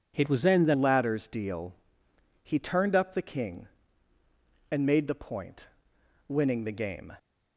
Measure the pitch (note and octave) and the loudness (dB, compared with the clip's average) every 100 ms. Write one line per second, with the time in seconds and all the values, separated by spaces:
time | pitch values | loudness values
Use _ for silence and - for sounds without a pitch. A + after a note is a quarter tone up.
0 | _ - C#3+ C3 E3+ F#3 D#3+ C#3 C3+ C3 | _ -2 0 2 4 6 6 4 4 4
1 | A#2+ A2 - A#2 G2 E2+ F2 - _ _ | 2 -4 -6 -8 -6 -6 -8 -14 _ _
2 | _ _ _ _ - D3+ - F3+ G3+ F#3+ | _ _ _ _ -6 -6 0 0 2 2
3 | F#3+ F#3 - C#3 A2 F2 - _ _ _ | 0 -6 -6 -6 -6 -8 -16 _ _ _
4 | _ _ _ _ _ _ _ D3 C#3 D3+ | _ _ _ _ _ _ _ -2 2 2
5 | D3 - - G#2+ F2 - - _ _ _ | 0 -8 -8 -10 -10 -18 -20 _ _ _
6 | _ _ _ C#3+ C#3 A#2+ A2 G#2 G#2 E2+ | _ _ _ -2 0 -2 -4 -6 -6 -8
7 | - - _ _ _ | -14 -20 _ _ _